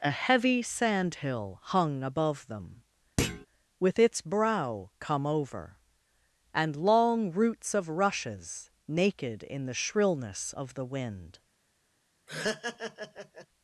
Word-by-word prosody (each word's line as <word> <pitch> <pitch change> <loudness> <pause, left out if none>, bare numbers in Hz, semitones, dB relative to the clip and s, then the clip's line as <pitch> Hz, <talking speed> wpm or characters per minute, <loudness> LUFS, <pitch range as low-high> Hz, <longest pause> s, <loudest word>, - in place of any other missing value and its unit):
A 145 - +4
heavy 255 - +4
sandhill 150 - -1
hung 160 -8 +1
above 145 +2 -2
them, 100 -8 -13 1.0
with 185 +4 +3
its 230 -1 +6
brow 165 - 0
come 145 -1 -1
over; 150 -4 -4 0.7
and 155 0 +1
long 220 +5 +4
roots 225 +7 +1
of 200 -5 0
rushes 120 - -2 0.2
naked 150 - 0
in 135 0 -7
the 125 -3 -3
shrillness 145 - 0
of 135 -3 -10
the 135 -1 -6
wind. 110 -10 -8
150 Hz, 100 wpm, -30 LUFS, 125-200 Hz, 1.0 s, its